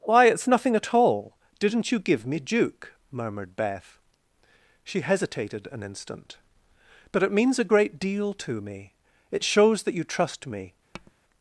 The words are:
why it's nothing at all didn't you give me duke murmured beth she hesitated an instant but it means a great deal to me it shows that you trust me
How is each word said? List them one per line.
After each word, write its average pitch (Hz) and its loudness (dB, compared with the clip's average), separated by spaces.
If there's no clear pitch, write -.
why 240 6
it's 220 2
nothing 247 2
at - -2
all 120 2
didn't 214 0
you 233 0
give 127 0
me 143 -4
duke 165 -2
murmured 104 -8
beth 98 -6
she - -6
hesitated 135 -4
an 107 -12
instant - -14
but 185 0
it 196 0
means 240 2
a 220 0
great 208 2
deal 202 -4
to 110 -8
me 98 -14
it - -4
shows 208 4
that 175 -4
you 160 -4
trust - -4
me 98 -10